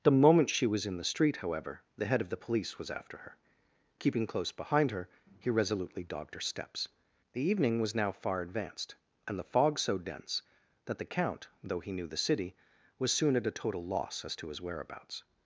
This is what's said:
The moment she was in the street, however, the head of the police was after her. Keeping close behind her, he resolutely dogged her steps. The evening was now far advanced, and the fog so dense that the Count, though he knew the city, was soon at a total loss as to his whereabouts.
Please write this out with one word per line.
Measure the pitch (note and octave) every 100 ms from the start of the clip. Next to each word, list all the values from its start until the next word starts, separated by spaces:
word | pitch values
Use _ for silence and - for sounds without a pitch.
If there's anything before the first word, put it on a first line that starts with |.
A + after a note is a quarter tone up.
The | D3+
moment | C3+ D3 E3+ C#3+
she | -
was | A#2 G#2 G2+
in | F2+
the |
street, | E2+ - D3+ C3
however, | F2+ D#2+ C#2+ C#2 _
the | - G#2
head | B2
of | F#2
the | -
police | - A2+ - -
was | D#2
after | - - -
her. | - - _ _ _ _ _ _
Keeping | C#3+ B2
close | A2 G2+ F2
behind | - F2 D3 C#3+
her, | G2+ F2 _ _ -
he | B2+
resolutely | A2 G2+ G#2 F2+ -
dogged | F2 D2+ D2+
her | E2
steps. | - - D2 - - _ _ _ _
The | B2
evening | D3+ G#3 C3 A#2
was | A2
now | A2 G2+
far | - G#2 F#2
advanced, | F2 G#2 F2+ - - - _ _ -
and | F#2+
the |
fog | - B2 D3+ C#3+
so | - G2
dense | F2 C#2+ - - _ _ _ _
that | - A#2
the |
Count, | - - D3+ E2 - _
though | - F2+
he | G2
knew | F#2 E2
the | -
city, | - C#3+ F#2 - _ _ _ _
was | C3
soon | - D3+
at | B2+
a | G#2+
total | - A2+ F#2+
loss | F2 F#2+ - -
as | - -
to | D#2+
his | D2+
whereabouts. | F2+ E2 - - - - _ _